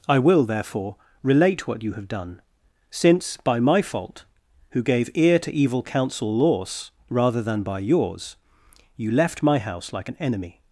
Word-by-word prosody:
I 140 Hz, -2 st, +5 dB
will, 160 Hz, +2 st, +6 dB
therefore, 110 Hz, -3 st, -5 dB, 0.3 s
relate 165 Hz, +7 st, +3 dB
what 110 Hz, -, -6 dB
you 105 Hz, -3 st, -4 dB
have 105 Hz, -2 st, -12 dB
done, 90 Hz, -5 st, -9 dB, 0.5 s
since, 175 Hz, 0 st, +3 dB
by 120 Hz, -2 st, +1 dB
my 190 Hz, +11 st, +5 dB
fault, -, -, -9 dB, 0.5 s
who 125 Hz, -, -1 dB
gave 120 Hz, 0 st, +1 dB
ear 170 Hz, +1 st, +5 dB
to 170 Hz, -, -8 dB
evil 135 Hz, -4 st, +1 dB
counsel 130 Hz, -5 st, -3 dB
lors, 115 Hz, -, 0 dB, 0.2 s
rather 120 Hz, -1 st, +1 dB
than 110 Hz, -2 st, -3 dB
by 95 Hz, 0 st, -6 dB
yours, 100 Hz, -, -1 dB, 0.6 s
you 110 Hz, -1 st, -5 dB
left 160 Hz, +6 st, +1 dB
my 145 Hz, -1 st, +4 dB
house 105 Hz, -8 st, -8 dB
like -, -, -8 dB
an -, -, -9 dB
enemy. 95 Hz, -9 st, -5 dB
120 Hz, 170 wpm, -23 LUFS, 105-145 Hz, 0.6 s, will